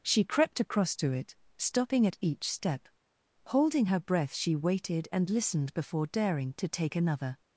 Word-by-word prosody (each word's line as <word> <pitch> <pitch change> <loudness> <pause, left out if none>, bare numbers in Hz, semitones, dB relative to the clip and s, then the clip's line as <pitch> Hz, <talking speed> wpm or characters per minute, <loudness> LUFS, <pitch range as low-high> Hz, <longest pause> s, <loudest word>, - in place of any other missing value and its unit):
She 215 - +5
crept 305 +5 +2
across 205 -6 +1
to 145 -4 0
it, 130 0 -5 0.2
stopping 250 -2 +3
at 185 - -1
each 165 -7 -1
step. 155 -10 -3 0.6
Holding 285 -2 +4
her 190 -2 +2
breath 165 -5 -1
she 165 -2 +1
waited 175 0 -1
and 185 -1 0
listened 170 -11 0
before 155 -1 -2
daring 155 -8 -1
to 185 +4 -4
take 160 -1 -3
another. 145 -6 -1
175 Hz, 165 wpm, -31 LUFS, 150-210 Hz, 0.6 s, She